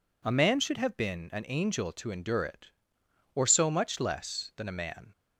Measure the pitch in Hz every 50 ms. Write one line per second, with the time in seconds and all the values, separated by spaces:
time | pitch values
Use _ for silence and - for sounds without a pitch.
0 | _ _ _ _ - 117 123 127 151 190 247 285 - - 294 220 247 254 - -
1 | 113 98 92 85 82 - - 104 - - 131 151 185 214 196 - 101 82 - -
2 | - 117 98 90 87 107 117 107 82 - - _ - - _ _ _ _ _ _
3 | _ _ _ _ _ _ _ 135 127 - - - 160 156 156 170 196 - - -
4 | 127 98 80 - - - - - - - _ - 110 101 92 87 85 82 - -
5 | - 113 - _ _ _ _